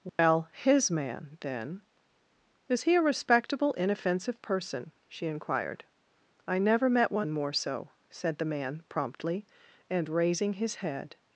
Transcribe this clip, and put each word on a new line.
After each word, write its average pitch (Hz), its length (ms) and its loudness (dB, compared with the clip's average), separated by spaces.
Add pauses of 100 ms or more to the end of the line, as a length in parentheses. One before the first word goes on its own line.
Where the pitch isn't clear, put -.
"Well, 165 480 4
his 269 380 4
man, 143 520 -4
then; 135 400 -6 (840)
is 247 160 0
he 339 120 4
a 349 60 4
respectable, 277 720 2
inoffensive 185 680 -2
person?" 170 500 -4 (160)
she - 200 -8
inquired. 143 560 -4 (640)
"I 185 100 0
never 226 320 4
met 240 220 4
one 202 180 0
more 147 240 -2
so," - 360 -4 (200)
said 160 300 -4
the 160 60 0
man, 147 440 -4
promptly, 165 560 -4 (460)
and 170 180 -2
raising 175 440 0
his 214 220 -4
head. 143 400 -6 (200)